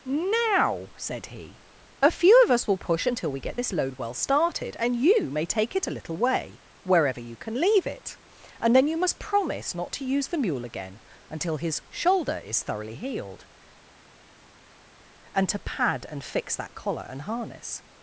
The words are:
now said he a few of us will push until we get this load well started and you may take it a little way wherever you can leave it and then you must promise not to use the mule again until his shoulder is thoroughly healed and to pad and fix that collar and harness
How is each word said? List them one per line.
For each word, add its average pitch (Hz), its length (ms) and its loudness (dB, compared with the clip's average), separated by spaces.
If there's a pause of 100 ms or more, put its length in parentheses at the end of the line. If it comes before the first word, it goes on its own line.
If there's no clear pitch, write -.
now 302 920 0
said - 300 -6
he 87 340 -14 (400)
a 285 80 6
few 415 340 8
of 381 60 4
us 240 180 2
will 196 120 2
push - 260 -2
until 185 260 -2
we 135 80 -4
get - 200 -6
this 240 160 -4
load 135 240 0
well 120 160 -6
started 294 680 0
and 247 160 0
you 254 340 4
may 151 160 -2
take 226 300 0
it - 140 0
a 160 60 -4
little 160 220 -6
way 170 460 -2 (220)
wherever 156 360 4
you 117 160 -10
can 226 240 -6
leave 392 280 4
it - 280 -10 (440)
and 233 160 4
then 269 100 8
you 320 100 0
must 349 220 -2
promise - 560 -2
not 175 200 -6
to 269 120 -8
use 269 220 0
the 330 100 -2
mule 147 280 0
again 98 360 -10 (300)
until 156 260 -2
his 156 320 -4
shoulder 294 540 2
is - 180 -4
thoroughly 110 340 -6
healed 151 520 -8 (1900)
and 196 140 2
to 196 100 -4
pad 170 500 -2
and 143 140 -6
fix - 320 -4
that - 200 -10
collar 139 340 -4
and 135 140 -8
harness 202 600 -8 (200)